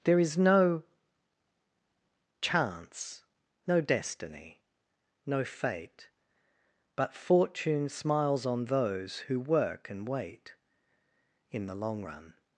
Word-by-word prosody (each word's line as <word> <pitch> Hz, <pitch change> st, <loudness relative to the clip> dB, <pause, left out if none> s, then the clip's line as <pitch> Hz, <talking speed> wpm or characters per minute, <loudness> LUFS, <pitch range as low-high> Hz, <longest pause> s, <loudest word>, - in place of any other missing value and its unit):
There 175 Hz, +1 st, +6 dB
is 165 Hz, -3 st, +2 dB
no 185 Hz, -2 st, +6 dB, 1.6 s
Chance, -, -, -2 dB, 0.4 s
no 175 Hz, -1 st, +4 dB
Destiny, 80 Hz, -, -4 dB, 0.7 s
no 135 Hz, -1 st, 0 dB
Fate, -, -, -6 dB, 0.9 s
But -, -, -1 dB
Fortune 160 Hz, -5 st, +2 dB
smiles 145 Hz, -1 st, 0 dB
on 120 Hz, -1 st, -1 dB
those 100 Hz, -7 st, -1 dB
who 130 Hz, -2 st, -3 dB
work 155 Hz, -1 st, 0 dB
and 100 Hz, +3 st, -9 dB
wait, 130 Hz, -2 st, -7 dB, 1.0 s
In 100 Hz, -, -6 dB
the 95 Hz, -, -9 dB
long 110 Hz, +1 st, -5 dB
run. 80 Hz, -2 st, -14 dB
135 Hz, 100 wpm, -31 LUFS, 100-160 Hz, 1.6 s, There